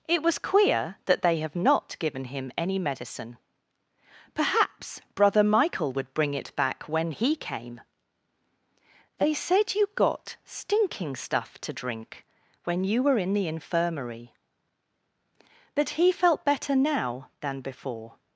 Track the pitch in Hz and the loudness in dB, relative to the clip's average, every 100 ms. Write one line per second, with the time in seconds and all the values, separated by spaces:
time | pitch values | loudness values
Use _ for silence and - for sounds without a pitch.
0 | - 339 320 - - 392 381 117 139 202 | 0 0 2 0 2 4 4 2 0 -6
1 | - - 175 165 156 175 208 294 - - | 0 2 4 2 -2 0 2 2 0 -6
2 | 156 131 131 135 131 - 180 190 165 135 | -4 -4 -8 -8 -6 -4 -2 0 -2 -4
3 | 123 - 117 117 _ _ _ _ _ _ | -8 -10 -12 -14 _ _ _ _ _ _
4 | _ - - - 294 453 - _ - - | _ -20 -10 -2 0 0 0 _ -14 -14
5 | _ - 202 214 208 214 320 - 151 131 | _ 4 4 6 4 4 2 0 -2 -2
6 | 131 - 147 143 - - 131 - - 160 | -4 0 0 -2 -6 -2 -2 -2 -4 -2
7 | 165 - 254 311 - 127 120 120 - _ | -2 0 -2 -2 -6 -8 -8 -14 -18 _
8 | _ _ _ _ _ _ _ _ _ - | _ _ _ _ _ _ _ _ _ -20
9 | _ _ 302 302 - 370 415 403 415 - | _ _ 0 0 2 2 2 0 0 2
10 | 175 - - - - - - 427 403 - | 0 0 -10 -18 -14 -14 -2 0 0 -2
11 | 160 135 - 127 - - - 131 127 113 | -6 -6 -2 -2 -4 -12 -10 -6 -6 -6
12 | 113 - _ _ _ _ - 175 190 226 | -10 -20 _ _ _ _ -4 -2 0 2
13 | 269 254 185 202 175 160 - 170 170 160 | 2 2 2 0 0 -4 -2 0 0 -2
14 | 120 117 120 _ _ _ _ _ _ _ | -6 -10 -14 _ _ _ _ _ _ _
15 | _ _ _ _ _ _ _ - 302 - | _ _ _ _ _ _ _ -2 -2 2
16 | 359 349 359 311 - 285 - 269 285 269 | 2 4 2 2 0 -2 0 2 2 0
17 | 127 123 139 _ 147 135 135 127 139 113 | -2 -4 -10 _ -6 -4 -8 -6 -6 -6
18 | 113 - _ | -10 -18 _